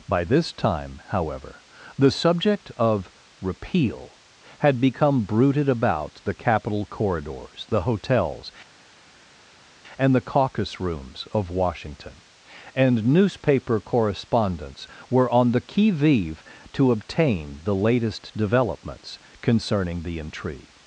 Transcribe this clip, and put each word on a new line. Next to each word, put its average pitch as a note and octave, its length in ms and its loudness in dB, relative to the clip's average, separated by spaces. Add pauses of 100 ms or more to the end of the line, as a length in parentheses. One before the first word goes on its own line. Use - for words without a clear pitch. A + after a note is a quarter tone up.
By F2+ 160 0
this B2+ 300 0
time, D2 540 -4
however, D2+ 560 -6 (340)
the C3+ 140 6
subject F3 640 0
of A2 360 0 (280)
"repeal" F#2 800 -4 (400)
had C#3+ 200 2
become C3+ 420 2
bruited C3+ 480 2
about G#2+ 560 -2
the G2+ 80 -2
Capitol G#2 520 0
corridors, D2 840 -6
the G#2+ 120 0
hotels, F#2 720 -2 (1500)
and C3+ 180 4
the B2 60 4
caucus - 580 -2
rooms D#2 540 -6
of F#2+ 180 -2
Washington, F2 720 -6 (540)
and B2+ 280 4
newspaper C#3 760 2
correspondents G2 1040 -2 (220)
were B2+ 220 4
on A#2+ 200 4
the A#2+ 100 2
qui G#3 300 2
vive C3+ 520 2 (300)
to C3 180 4
obtain G2 720 -2
the G2+ 120 0
latest A2+ 600 0
developments G#2 840 -2 (220)
concerning F#2+ 600 0
the E2+ 160 -8
intrigue. D2+ 540 -12 (140)